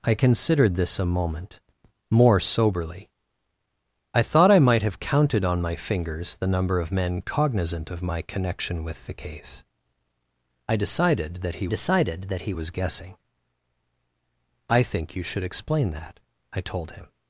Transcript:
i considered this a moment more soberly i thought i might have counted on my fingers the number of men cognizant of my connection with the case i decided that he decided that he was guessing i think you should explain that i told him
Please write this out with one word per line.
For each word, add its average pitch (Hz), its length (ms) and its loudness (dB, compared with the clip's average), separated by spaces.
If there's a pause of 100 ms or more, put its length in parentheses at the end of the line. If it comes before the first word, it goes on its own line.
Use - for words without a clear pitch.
i 117 120 2
considered 127 600 4
this 87 220 0
a 95 80 -2
moment 87 540 -4 (500)
more 113 300 6
soberly 90 680 2 (1040)
i 117 100 4
thought 180 280 6
i 202 60 8
might 120 240 4
have 104 180 -4
counted 135 460 0
on 87 160 0
my 85 140 -4
fingers 87 640 -6
the 95 100 -2
number 92 320 0
of 80 120 -4
men 90 300 -2
cognizant 90 720 -2
of 85 100 -8
my 85 220 -4
connection 90 600 -4
with 80 220 -10
the - 80 -10
case - 500 -14 (1040)
i 117 80 0
decided 101 680 0
that 87 120 -4
he 95 120 -6
decided 92 640 0
that 95 120 -4
he 104 120 -6
was 82 180 -6
guessing 92 460 -4 (1500)
i 123 140 4
think - 320 -4
you 92 80 -6
should 95 200 -4
explain 123 460 -2
that 78 300 -12 (320)
i - 80 -4
told 87 320 -8
him - 160 -18 (220)